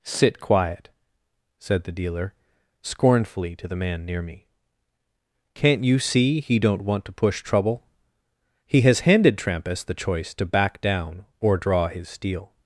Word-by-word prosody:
"Sit - - +1
quiet," - - 0 0.7
said 95 -4 -2
the 90 - -10
dealer, 90 +1 -6 0.5
scornfully 100 -9 +1
to 90 - -12
the 90 - -7
man 90 -2 -5
near 90 0 -5
me. 85 +3 -14 1.1
"Can't 145 -2 +3
you 130 +1 +4
see 130 +4 +2
he 125 -6 +1
don't 100 -3 +1
want 100 0 -3
to - - -13
push 100 0 -1
trouble? 110 +4 0 0.8
He 140 - +4
has 125 -3 +5
handed 190 - +6
Trampas 90 -1 -5
the - - -6
choice 85 -3 -5
to 100 - -3
back 100 +2 0
down 90 -2 -3
or 105 -3 +2
draw 90 -2 0
his 90 0 -12
steel." 95 -3 -8
100 Hz, 155 wpm, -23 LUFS, 90-115 Hz, 1.1 s, handed